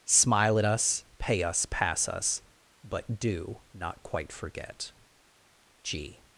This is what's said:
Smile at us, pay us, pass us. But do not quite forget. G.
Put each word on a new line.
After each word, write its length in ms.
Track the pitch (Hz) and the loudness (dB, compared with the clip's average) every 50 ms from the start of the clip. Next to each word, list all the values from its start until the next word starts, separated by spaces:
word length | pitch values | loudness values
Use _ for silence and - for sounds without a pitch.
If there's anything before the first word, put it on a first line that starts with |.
| _ | _
Smile 540 | - - - - 127 113 101 107 110 107 107 | 4 6 6 6 6 6 6 6 6 4 4
at 60 | 104 | 4
us, 400 | 104 107 113 - - - - - - - _ | 4 2 2 2 0 0 -2 -6 -12 -10 _
pay 240 | - - 117 92 | -2 0 0 2
us, 240 | 85 85 85 - - - | 0 0 0 -2 -4 -2
pass 400 | - - 107 85 82 - - - | 0 0 0 0 0 -2 -2 -4
us. 340 | 87 85 - - - - - - _ _ _ _ _ _ | -4 -4 -2 -4 -4 -4 -8 -18 _ _ _ _ _ _
But 360 | - 98 95 90 - - 117 101 | -10 -8 -8 -8 -4 -6 -6 -2
do 400 | - 117 95 82 85 - 107 - - _ - | 0 -2 -2 -2 -4 -8 -10 -14 -16 _ -12
not 300 | 95 87 85 - - _ | -8 -8 -8 -8 -10 _
quite 280 | - - 85 76 - | -6 -6 -4 -6 -6
forget. 600 | - - - 85 - - - - - - - - - - - _ _ _ _ _ _ _ _ _ _ _ _ _ _ _ | -10 -10 -12 -10 -10 -12 -12 -12 -12 -12 -12 -12 -12 -20 -20 _ _ _ _ _ _ _ _ _ _ _ _ _ _ _
G. 380 | _ - - 80 71 - 123 - - _ _ | _ -8 -6 -6 -8 -10 -16 -20 -20 _ _